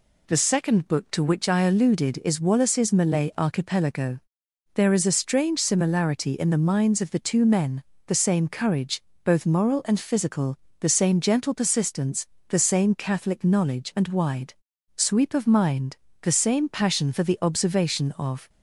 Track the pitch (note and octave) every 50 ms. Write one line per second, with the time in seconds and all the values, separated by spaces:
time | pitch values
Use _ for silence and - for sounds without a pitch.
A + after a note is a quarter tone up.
0 | _ _ _ _ _ _ E3+ D3+ - - C4 C#4 - - A#3 F#3+ D#3 _ D#3+ D3
1 | - _ - - D3+ D3 E3+ - - F#3+ F3+ F3+ F#3 F3+ F#3 G#3 B3 B3+ A3 D#3+
2 | D3 C3+ B2+ - - F3 D#3 D#3 D#3+ F3 G#3 A#3+ B3+ A#3+ - B3+ A#3 G#3+ G#3 F#3
3 | F3 D#3+ D#3 D3+ D3 D#3 _ - D#3+ D3+ - - E3+ - F#3 F#3+ E3 C#3+ - -
4 | C3+ B2+ B2+ B2+ _ _ _ _ _ _ _ _ _ _ _ - G3+ G3 G3 F#3+
5 | E3 G3 F3 - - - - C4 D4+ E4 E4 D4 - - G#3 F#3 E3+ E3 E3+ F3
6 | E3+ D#3 D3 - - C#3 C3+ - E3 E3+ D#3+ D3+ D#3 E3+ F#3+ G#3 G#3+ A3 G#3+ -
7 | G3+ - - E3+ _ - - A#3 A#3 A3+ G#3+ F#3+ D#3 C3+ C3 C3+ - - - -
8 | _ - F#3 - - G#3 F3+ E3+ E3 D#3 - - A3+ A3+ E3+ C#3 B2+ C3+ - -
9 | _ _ - _ _ F#3 F3 D#3+ - D#3+ D#3+ F3 G3+ A#3 C4+ C#4+ - - G#3+ F#3+
10 | - - A#3+ G#3+ - D#3 - D3 C#3 C3+ C3+ _ - - - _ - E3 - -
11 | F#3+ F#3 F#3 F3+ - G3+ G#3+ B3 - C#4+ C4 - A#3+ - - A#3+ G3 - - -
12 | C3+ C3+ C3+ - - _ - - _ _ - F3 - - G3 F#3 G3 G#3 G3+ -
13 | - - G3+ F3+ - F#3+ F3+ - - F3+ F#3+ G3+ F#3 C#3+ B2+ B2+ C3 - _ G3+
14 | F#3+ F3+ F#3 F#3 E3+ D3 C3 B2+ C3 - - _ _ _ _ _ _ _ _ -
15 | - - G3+ A3 C#4 - - C#4+ A3+ A#3 A3 A3 F#3+ D#3 C#3 C3+ C3 C3 - _
16 | _ - - _ - F3+ D#3+ - - A3 B3 C#4+ D4+ D4 - - G#3 F#3+ - -
17 | D3+ C#3 C3+ - F3 F3 F3+ - - E3+ D#3+ - - F#3 F3 G3 F3 D3+ - -
18 | D3 C#3 - - D3 C3+ C3 C3 - _ _ _